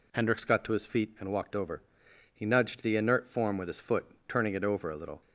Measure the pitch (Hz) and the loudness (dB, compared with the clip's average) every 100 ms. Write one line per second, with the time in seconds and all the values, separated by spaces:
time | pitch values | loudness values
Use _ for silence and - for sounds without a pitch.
0 | _ - 113 113 - 113 - 107 - 117 | _ 0 2 0 2 2 2 -2 0 -2
1 | 107 - 98 98 - 101 87 76 _ _ | -2 -6 -4 -4 -2 -6 -4 -8 _ _
2 | _ - _ _ 107 123 113 - 113 107 | _ -20 _ _ 2 2 2 -2 0 2
3 | 110 123 - 123 107 98 87 - - 110 | 2 2 0 -2 0 -2 -4 -8 -2 -2
4 | - - - 120 110 95 101 101 80 78 | -2 -20 -4 0 0 0 -2 -2 -4 -8
5 | 80 76 _ | -10 -12 _